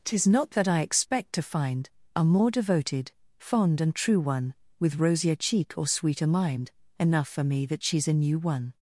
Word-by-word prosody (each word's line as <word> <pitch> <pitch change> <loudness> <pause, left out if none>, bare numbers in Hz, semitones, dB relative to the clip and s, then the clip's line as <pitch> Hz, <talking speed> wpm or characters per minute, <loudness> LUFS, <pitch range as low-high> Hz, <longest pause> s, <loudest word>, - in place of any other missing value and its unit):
'Tis 205 -4 +1
not 255 +9 +4
that 200 -2 +1
I 170 -4 +3
expect 245 - 0
to 170 - -1
find 135 -5 -4 0.3
A 170 - +2
more 190 +9 +5
devoted, 160 - -1 0.3
fond 180 -10 +1
and 160 -1 0
true 220 -4 +2
one, 135 -4 -3 0.2
With 160 -3 0
rosier 165 0 +2
cheek 175 +1 -1
or 150 - -3
sweeter 155 -1 0
mind 155 -7 -1 0.3
Enough 165 -4 +2
for 150 - -5
me 140 -1 -1
that 155 +1 -6
she's 160 -4 +1
a 155 - +2
new 150 +1 +1
one. 135 -7 -4
160 Hz, 190 wpm, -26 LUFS, 145-180 Hz, 0.3 s, more